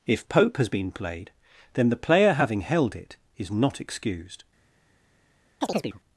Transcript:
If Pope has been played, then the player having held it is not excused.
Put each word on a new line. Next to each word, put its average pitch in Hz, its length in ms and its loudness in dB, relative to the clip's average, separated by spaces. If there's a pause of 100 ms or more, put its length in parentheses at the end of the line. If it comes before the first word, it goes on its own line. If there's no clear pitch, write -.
If 113 200 0
Pope 233 300 4
has 123 100 2
been 95 240 -4
played, 87 380 -10 (440)
then 120 160 4
the 117 140 0
player 190 300 6
having 120 280 0
held 143 340 0
it - 220 -16 (200)
is 95 140 -8
not 110 300 0
excused. - 640 -10 (1700)